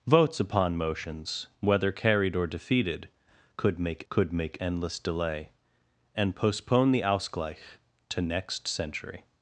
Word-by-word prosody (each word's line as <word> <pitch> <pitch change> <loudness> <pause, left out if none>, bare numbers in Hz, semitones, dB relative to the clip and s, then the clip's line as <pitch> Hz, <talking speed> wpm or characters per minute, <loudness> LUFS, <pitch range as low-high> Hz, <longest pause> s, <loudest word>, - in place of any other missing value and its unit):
Votes 160 0 +7
upon 95 -3 +2
motions, 80 -1 -4
whether 100 -1 +4
carried 100 -2 +3
or 90 -1 +1
defeated, 85 +10 0 0.5
could 100 -5 +1
make 85 -2 -4
could 95 -5 +2
make 80 -2 -3
endless 85 -2 -3
delay, 80 -2 -3 0.7
and 100 -4 +1
postpone 110 +7 +3
the 125 -4 +4
Ausgleich 100 -5 -2 0.3
to - - -1
next 85 +2 -3
century. 75 - -4
90 Hz, 125 wpm, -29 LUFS, 85-105 Hz, 0.7 s, Votes